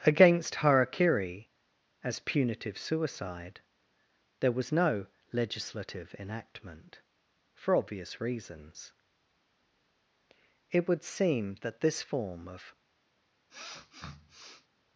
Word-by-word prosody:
Against 170 +2 +8
harakiri, 130 - +3 0.5
as - - -4
punitive 115 -6 -1
suicide, 95 - -5 0.8
there 130 - +4
was 125 +4 -4
no 155 - +2 0.3
legislative 120 -3 -5
enactment, 100 -4 -13 0.5
for - - +1
obvious 95 -4 -3
reasons. 85 -10 -8 1.8
It 175 -1 +2
would 175 -3 +1
seem 120 - -1
that 115 -2 -7
this 160 -1 +2
form 90 - -6
of 90 0 -16
115 Hz, 80 wpm, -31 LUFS, 95-155 Hz, 1.8 s, Against